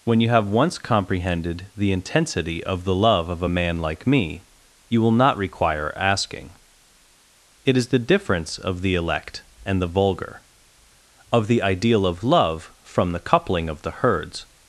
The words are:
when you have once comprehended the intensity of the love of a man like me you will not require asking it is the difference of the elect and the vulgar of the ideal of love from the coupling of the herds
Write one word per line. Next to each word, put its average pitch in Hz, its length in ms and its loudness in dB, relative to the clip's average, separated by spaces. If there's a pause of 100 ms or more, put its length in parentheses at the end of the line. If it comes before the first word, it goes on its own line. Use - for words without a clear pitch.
when 117 160 4
you 113 100 4
have 113 180 4
once 117 320 0
comprehended 90 880 -2 (100)
the 98 140 0
intensity 90 720 -2
of 90 220 -6
the 95 100 0
love 95 340 4
of 87 140 -4
a 87 60 0
man 87 300 0
like 80 300 -4
me 92 380 0 (420)
you 117 140 2
will 113 100 4
not 123 260 4
require 80 600 -2
asking 95 540 -4 (1120)
it 131 100 2
is 123 140 0
the 131 100 2
difference 113 580 0
of 92 240 -6
the 92 140 0
elect 82 480 -4 (220)
and 95 160 0
the 90 60 0
vulgar 92 540 -2 (920)
of 113 140 2
the 117 140 4
ideal 98 440 2
of 87 180 -2
love 110 480 0 (100)
from 90 300 -2
the 87 80 -4
coupling 90 480 0
of 76 140 -8
the 82 100 -6
herds 85 540 -2 (240)